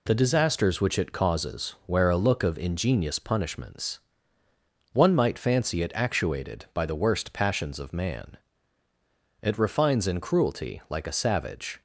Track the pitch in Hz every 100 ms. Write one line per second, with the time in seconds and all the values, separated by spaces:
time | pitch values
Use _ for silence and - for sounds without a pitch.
0 | - 110 127 156 156 - 98 87 95 -
1 | - - 92 82 - - - - - 90
2 | 90 87 113 123 92 82 87 85 117 123
3 | 78 - - 110 82 - 55 50 - -
4 | _ _ _ _ _ _ _ _ _ 120
5 | 180 170 120 - 127 127 - 85 87 -
6 | 123 - 85 71 67 - - - 80 78
7 | 110 104 - - 101 - 76 69 69 85
8 | 92 60 - - _ _ _ _ _ _
9 | _ _ _ _ 104 - 107 - 151 127
10 | 90 87 - 175 107 - 64 50 - 80
11 | 78 - 120 95 - - - -